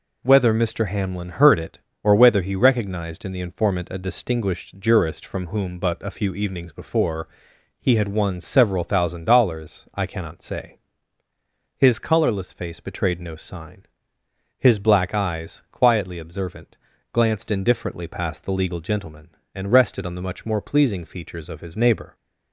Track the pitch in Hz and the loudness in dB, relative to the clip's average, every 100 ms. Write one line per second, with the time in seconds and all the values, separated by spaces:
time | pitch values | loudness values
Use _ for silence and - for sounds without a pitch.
0 | _ _ 127 139 120 110 113 - 101 101 | _ _ 4 6 6 2 0 0 -2 0
1 | 95 90 87 - 143 92 80 _ _ _ | -2 -4 -8 4 6 6 -2 _ _ _
2 | 107 104 123 104 90 95 127 123 101 90 | 2 6 6 6 -2 2 2 2 -4 -6
3 | 82 85 98 92 90 - 107 90 85 92 | -6 -8 -6 -6 -6 0 0 0 -4 -6
4 | 92 - - 120 101 87 - 101 101 113 | -6 -6 -4 -2 0 -4 -8 -4 2 4
5 | 85 - - 95 87 104 92 90 90 87 | 2 -4 -8 -8 -4 -4 -4 -2 -4 -2
6 | 95 - 98 90 101 92 87 - - 117 | -8 -4 -4 -2 -4 -4 -10 -14 -4 0
7 | 90 80 - _ _ _ _ _ - 113 | 0 -2 -8 _ _ _ _ _ 0 2
8 | 101 104 101 90 - 139 110 95 85 98 | 0 0 0 -2 0 2 4 2 0 0
9 | 87 85 85 123 101 80 78 - - - | 0 -4 2 2 2 -4 -12 -18 -12 -6
10 | 95 98 82 80 - 90 - _ _ _ | -6 -6 -10 -12 -8 -8 -8 _ _ _
11 | _ _ _ _ _ _ _ _ 131 117 | _ _ _ _ _ _ _ _ 2 2
12 | - 165 143 101 92 - 87 85 - - | 0 2 2 0 -6 -10 -10 -8 -12 -2
13 | 98 87 85 80 - 90 80 90 _ _ | -2 -2 -6 -10 -10 -12 -12 -18 _ _
14 | _ _ _ _ _ _ 127 104 104 98 | _ _ _ _ _ _ 2 4 4 2
15 | 92 107 95 82 80 - _ _ 123 113 | 2 -2 -4 -4 -10 -16 _ _ 2 2
16 | 92 87 80 90 92 85 85 _ _ _ | -2 -8 -8 -4 -4 -6 -18 _ _ _
17 | _ 117 113 107 - 101 98 120 104 90 | _ 2 2 0 -2 0 2 0 -2 -6
18 | 85 - 85 - - 95 92 85 80 104 | -8 -4 -6 -6 -4 -2 -2 -4 -4 -4
19 | 90 78 80 _ _ 98 98 123 123 - | -4 -14 -20 _ _ -8 4 4 4 -2
20 | 90 87 92 - 110 107 - 147 135 95 | -6 -6 -6 -6 -4 -4 0 0 2 -2
21 | 85 92 82 85 80 78 85 90 120 98 | -8 -12 -10 -10 -8 -10 -8 0 2 2
22 | - _ _ _ _ | -4 _ _ _ _